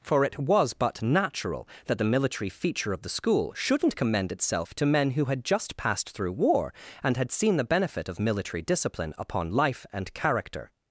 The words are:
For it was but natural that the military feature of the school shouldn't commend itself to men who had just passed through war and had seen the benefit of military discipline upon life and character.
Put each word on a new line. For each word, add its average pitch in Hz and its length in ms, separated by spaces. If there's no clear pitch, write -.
For 139 240
it - 140
was 147 340
but - 280
natural 113 640
that - 120
the 110 60
military 117 460
feature - 420
of 92 120
the 90 60
school 156 440
shouldn't 285 420
commend 104 360
itself 90 440
to 147 100
men 143 260
who 139 140
had 127 200
just - 320
passed - 320
through 92 240
war 117 400
and 127 140
had 127 140
seen 208 260
the 131 60
benefit 160 460
of 87 100
military 101 420
discipline 85 560
upon 85 340
life 131 420
and 95 200
character. 107 580